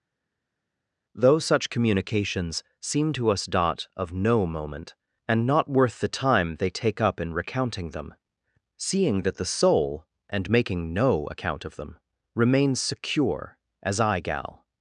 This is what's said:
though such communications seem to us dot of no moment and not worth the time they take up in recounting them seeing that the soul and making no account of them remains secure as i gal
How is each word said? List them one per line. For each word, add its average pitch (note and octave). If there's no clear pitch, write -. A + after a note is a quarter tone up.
though C3
such D3+
communications G2
seem D3+
to A#2+
us G2
dot F2+
of F2+
no G2+
moment D2+
and A2+
not C#3+
worth C3
the G#2
time F#2+
they F#2+
take A2+
up G2
in E2
recounting F2+
them D2+
seeing C#3+
that F#2
the F#2
soul D#2+
and G2+
making F2+
no F#2+
account -
of -
them D2+
remains C3
secure -
as G2
i G#2+
gal -